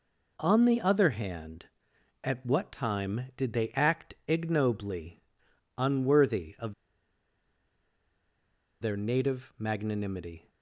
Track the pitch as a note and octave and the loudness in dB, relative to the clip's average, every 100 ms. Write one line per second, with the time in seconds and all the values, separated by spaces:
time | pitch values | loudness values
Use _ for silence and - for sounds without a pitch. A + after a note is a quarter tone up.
0 | _ _ _ - D#3+ A3 A#3+ A#3 F3+ G3+ | _ _ _ -4 2 4 6 4 2 4
1 | F3+ G2+ G2+ E2+ D#2+ D#2+ - _ _ _ | 4 2 -4 -6 -10 -14 -18 _ _ _
2 | _ _ C3+ B2+ B2 D3 - - A#2 G2+ | _ _ -6 -4 0 -2 -2 -6 -2 -2
3 | G2 G#2+ B2+ - C3 A2 A2+ - D3+ E3+ | -2 -4 -6 -6 -2 -2 -2 0 0 0
4 | - - - E3 E3 D#3+ C3 G#2+ G2+ F2+ | -10 -16 -4 -2 0 2 2 0 -4 -6
5 | D#2+ - _ _ _ _ _ - C3+ C3+ | -8 -18 _ _ _ _ _ -4 0 0
6 | C3 D3 C3 G#2+ D#2+ - A2+ G2+ _ _ | 4 6 6 2 -6 -10 -10 -10 _ _
7 | _ _ _ _ _ _ _ _ _ _ | _ _ _ _ _ _ _ _ _ _
8 | _ _ _ _ _ _ _ _ A2+ G2+ | _ _ _ _ _ _ _ _ -4 -2
9 | G#2 B2+ C3 C3 - _ A2 G#2+ G#2+ G#2 | 0 0 0 -4 -10 _ -4 -2 -2 -4
10 | G2+ F#2+ E2+ E2 _ _ | -4 -6 -8 -14 _ _